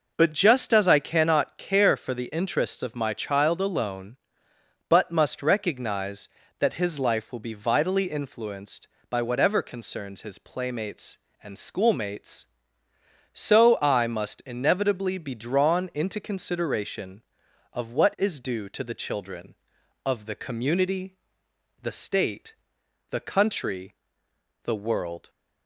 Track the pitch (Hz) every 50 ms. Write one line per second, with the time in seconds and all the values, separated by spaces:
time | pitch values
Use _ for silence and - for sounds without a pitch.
0 | _ _ _ - 165 156 151 - 185 208 240 254 - - 233 214 190 180 156 147
1 | - - 165 165 160 165 160 151 - - _ - - - 196 196 208 190 147 -
2 | - - 127 120 123 - - 165 190 185 - 147 120 - - - 135 120 - 120
3 | 113 110 107 - - - 143 139 147 156 170 165 190 202 190 139 113 101 95 95
4 | 95 101 123 _ _ _ _ _ _ _ _ _ _ _ _ _ _ _ 170 180
5 | 180 - 170 165 151 139 - - 143 147 185 208 - 185 139 123 127 110 101 98
6 | 95 98 101 - - - _ _ _ _ _ _ 143 135 - - 180 175 160 143
7 | 131 120 113 110 - - - 117 107 120 110 104 107 117 117 139 160 180 190 196
8 | 196 180 151 147 143 135 - 127 113 104 101 98 101 - - - - _ _ _
9 | _ _ 120 120 120 117 123 127 147 202 214 202 - - - 120 110 - - 113
10 | 101 101 98 - - 107 95 - _ - - 131 127 127 123 117 110 104 90 -
11 | - - - _ _ _ _ _ - 101 98 - - - - 175 214 240 185 127
12 | 107 101 101 - - - - - - _ _ _ _ _ _ _ _ _ _ _
13 | _ _ _ _ _ _ _ - - - 208 220 233 240 233 - 143 147 135 123
14 | 117 117 117 107 107 104 - - - 131 120 123 131 147 180 180 202 202 196 175
15 | 196 190 190 185 156 143 127 107 110 120 131 139 143 156 170 180 185 175 _ 147
16 | 165 190 - 208 - - 202 190 - - 180 170 175 151 123 107 104 - - -
17 | 98 95 95 110 _ _ _ _ _ _ _ _ _ _ _ 123 120 113 117 135
18 | 170 208 - - 190 202 160 139 120 131 120 110 101 98 - - 127 117 117 -
19 | - - 117 104 95 98 92 87 87 - - _ _ _ _ _ _ _ _ _
20 | _ 135 131 110 107 110 107 _ - - 123 113 120 139 165 190 185 175 190 185
21 | 185 190 _ _ _ _ _ _ _ _ _ _ _ _ _ _ - 117 - -
22 | - - - 196 170 117 101 - _ - - _ _ _ _ _ _ _ _ _
23 | _ _ - 120 _ - - 196 208 220 - - - 110 98 92 95 95 _ _
24 | _ _ _ _ _ _ _ _ _ _ _ _ _ - 110 104 101 113 113 101
25 | 90 85 85 85 - - _ _ _ _ _ _ _